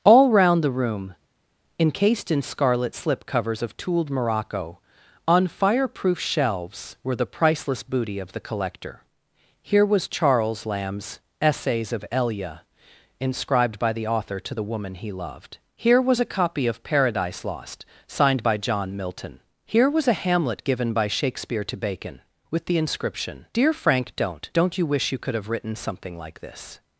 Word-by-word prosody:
All 250 +5 +10
round 180 -5 +6
the 145 - +2
room, 110 -7 -3 0.6
encased 200 +6 +2
in 145 -3 +2
scarlet 125 -4 0
slip 145 -5 -2
covers 115 -3 -1
of 120 - -5
tooled 170 -5 -1
morocco, 110 -9 -3 0.5
on 180 +2 +5
fireproof 195 -2 +1
shelves, 105 - -2
were 130 -1 -2
the 125 - 0
priceless 155 -5 +1
booty 110 -6 -3
of 95 0 -11
the - - -5
collector. - - -7 0.6
Here 205 0 +4
was 205 -3 +2
Charles 115 -7 +1
Lamb's 100 -1 -5 0.2
"Essays 120 -6 +1
of 110 -3 -4
Elia," 105 -10 -2 0.6
inscribed 125 -3 0
by 115 -1 +2
the 110 0 -5
author 110 -3 -2
to 135 - -7
the 115 -5 -3
woman 105 -3 -6
he 105 +4 -8
loved. 90 -3 -10 0.2
Here 245 +2 +5
was 255 -1 +3
a 245 - 0
copy 170 -8 0
of 115 -1 -3
"Paradise 115 - +1
Lost," - - -8 0.2
signed 135 -4 +3
by 110 -2 +2
John 100 -3 -2
Milton. 90 -2 -8 0.2
Here 240 +4 +4
was 310 0 +1
a 240 -5 +3
"Hamlet" 175 - 0
given 125 -3 0
by 110 -2 +1
Shakespeare 115 -2 -2
to - - -6
Bacon 100 -4 -6 0.3
with 165 +1 -3
the 175 - +1
inscription, 155 -2 -3
"Dear 270 +7 +4
Frank, 130 - +1
don't 85 -6 -4
don't 170 +2 +2
you 180 - +1
wish 145 -4 0
you 130 - -2
could 135 - -5
have 110 -2 -4
written 110 -1 -4
something 95 -6 -8
like 80 -1 -13
this?" - - -13
125 Hz, 165 wpm, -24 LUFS, 105-170 Hz, 0.6 s, All